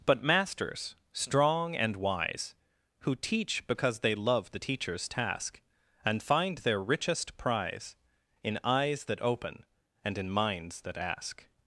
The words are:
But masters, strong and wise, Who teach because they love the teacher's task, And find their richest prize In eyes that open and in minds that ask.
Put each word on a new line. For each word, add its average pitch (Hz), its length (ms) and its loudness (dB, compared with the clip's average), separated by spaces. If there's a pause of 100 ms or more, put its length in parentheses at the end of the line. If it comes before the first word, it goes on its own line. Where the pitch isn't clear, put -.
But 123 180 6
masters, - 720 0 (180)
strong 156 640 2
and 110 200 0
wise, 95 600 -2 (460)
Who 139 140 0
teach - 520 -2
because 120 320 0
they 110 160 2
love 110 360 0
the 101 80 -8
teacher's 95 520 -6
task, - 520 -4 (440)
And 110 160 2
find 160 380 0
their 107 220 2
richest - 560 -2
prize 98 580 -2 (480)
In 107 200 0
eyes 139 420 2
that 107 160 -2
open - 440 -2 (380)
and 101 140 -2
in 95 120 -4
minds 98 520 0
that 90 160 -8
ask. - 500 -8 (180)